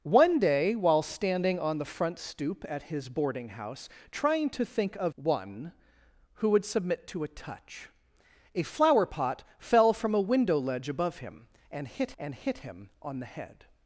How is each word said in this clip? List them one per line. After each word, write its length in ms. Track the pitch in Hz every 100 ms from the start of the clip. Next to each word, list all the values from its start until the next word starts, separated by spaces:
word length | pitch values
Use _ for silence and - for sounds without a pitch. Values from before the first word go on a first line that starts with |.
One 360 | 147 214 339 330
day, 360 | 185 139 175
while 280 | 233 180 156
standing 560 | 156 - 196 180 185 180
on 180 | 156 156
the 80 |
Front 320 | 147 - 170 170
Stoop 480 | - - 147 196 -
at 160 | 147
his 240 | - 151 123
Boarding 420 | 127 143 123 117
House, 380 | 107 107 135 - - -
trying 400 | - 294 320 302
to 160 | -
think 300 | 233 - 196
of 200 | - 175 147
one 560 | 143 135 95 101 165 - _ _ _ _ _
who 160 | - 214
would 160 | 208 196
submit 420 | 226 180 175 -
to 160 | 170
a 40 | 151
Touch, 600 | - - 98 _ - - _ _ _ _ _ _
a 80 | 185
Flower 440 | 160 - 311 262 185
Pot 360 | - 127 - - _
fell 360 | - 233 226
from 200 | 214 220
a 60 | 214
Window 380 | 190 262 214 151
Ledge 320 | 131 127 123
above 300 | 139 175 -
him, 280 | 117 - 117 _ _
and 160 | - 131
hit 240 | - 269 -
and 160 | 147
hit 240 | 127 - -
him 320 | 131 90 101 _
on 160 | 147 135
the 60 | 120
Head. 400 | - 95 - - _